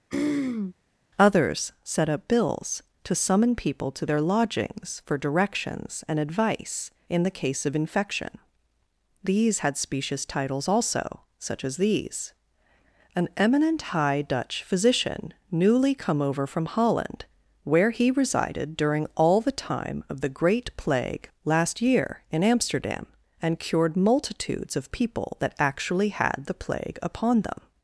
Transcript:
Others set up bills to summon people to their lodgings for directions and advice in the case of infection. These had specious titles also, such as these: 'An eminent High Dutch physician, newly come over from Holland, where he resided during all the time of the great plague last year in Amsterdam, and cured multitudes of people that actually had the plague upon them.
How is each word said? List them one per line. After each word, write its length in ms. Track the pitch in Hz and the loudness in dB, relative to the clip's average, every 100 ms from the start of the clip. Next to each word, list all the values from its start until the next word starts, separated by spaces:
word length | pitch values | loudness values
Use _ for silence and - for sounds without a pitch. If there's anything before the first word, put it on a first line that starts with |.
| _ 277 294 285 262 226 190 - _ _ _ - | _ -2 0 0 -2 -2 -6 -8 _ _ _ 4
Others 540 | 202 196 113 - - _ | 6 6 2 -2 -8 _
set 260 | - - 160 | -6 -2 0
up 180 | 151 - | -2 0
bills 540 | 233 175 - - - _ _ | 0 2 -2 -6 -10 _ _
to 120 | - 175 | -4 -2
summon 400 | - 196 233 240 | 2 4 4 2
people 360 | 143 139 135 | -2 -4 -8
to 140 | - 151 | -4 -2
their 160 | 151 | 0
lodgings 800 | 156 208 233 - - - - - - | 2 2 0 -2 -4 -8 -12 -14 -4
for 120 | 143 | -2
directions 880 | 147 160 196 - - - - - - | 0 2 0 -2 -6 -8 -10 -12 -4
and 100 | 151 | -2
advice 720 | 151 175 220 - - - - _ _ | -2 0 0 -2 -6 -10 -10 _ _
in 140 | 175 | 0
the 60 | 180 | 0
case 360 | - 131 135 147 | 0 -4 -2 -2
of 100 | 151 | -2
infection. 540 | 156 202 202 - - - _ _ _ _ _ _ _ _ | 0 -2 -2 -6 -8 -14 _ _ _ _ _ _ _ _
These 360 | 185 196 226 208 | -2 2 2 2
had 180 | 143 139 | -2 -2
specious 480 | - 135 - 139 | -6 -6 -4 -6
titles 440 | - 151 135 135 147 | -4 -4 -4 -2 0
also, 540 | 214 233 - - - _ _ | 0 0 -4 -6 -12 _ _
such 280 | - - | -10 -6
as 140 | 135 135 | -6 0
these: 540 | 208 175 - - - _ _ _ _ _ _ _ _ 180 | 0 0 -2 -10 -12 _ _ _ _ _ _ _ _ -4
'An 120 | 175 - | -2 2
eminent 540 | 214 277 320 320 - | 4 4 4 2 -2
High 320 | 170 143 143 | 0 2 0
Dutch 400 | 147 131 - - | 0 -2 -2 -10
physician, 720 | - 180 226 247 - - - - _ | -2 4 4 4 -2 -6 -10 -18 _
newly 460 | 165 190 247 277 269 | 4 6 6 4 0
come 260 | - 147 | 0 2
over 240 | 139 139 139 | 2 0 -2
from 200 | 175 160 | -2 -2
Holland, 580 | - 226 170 - - - _ _ _ | 0 2 2 -2 -10 -16 _ _ _
where 260 | - 160 220 | 2 4 4
he 220 | 226 240 | 2 2
resided 640 | 262 262 - - - 139 160 | 2 0 0 -2 -4 -6 0
during 320 | 151 151 151 - | 0 2 -2 4
all 240 | 160 196 | 6 6
the 120 | 233 | 2
time 520 | 262 - 135 - 143 - | -4 -4 -4 -4 -8 -8
of 120 | 139 | -6
the 80 | 143 | -6
great 460 | 131 170 226 - - | 0 2 2 -2 -6
plague 520 | - 131 - - - _ | -2 0 -2 -8 -12 _
last 380 | 151 160 165 - | 0 2 2 0
year 400 | 240 247 - - _ | 2 4 2 -8 _
in 140 | 160 | 2
Amsterdam, 640 | 208 240 - 131 - - - _ _ _ | 4 4 0 -2 -2 -6 -10 _ _ _
and 160 | 165 165 | -2 -2
cured 380 | - 165 165 170 | 0 0 2 2
multitudes 800 | 196 269 - - - - - 143 | 4 4 0 -8 -6 -6 -4 -6
of 160 | - | -6
people 460 | - 233 - - - | -4 -4 -2 -6 -4
that 160 | 139 - | -4 0
actually 520 | 143 - - 180 208 | -2 0 -2 0 0
had 340 | - - - | 0 -2 -2
the 100 | 139 | -6
plague 460 | - - - - - | -8 -6 -6 -6 -6
upon 400 | 170 - 226 240 | -8 -2 2 2
them. 180 | 82 50 _ _ | 0 -8 _ _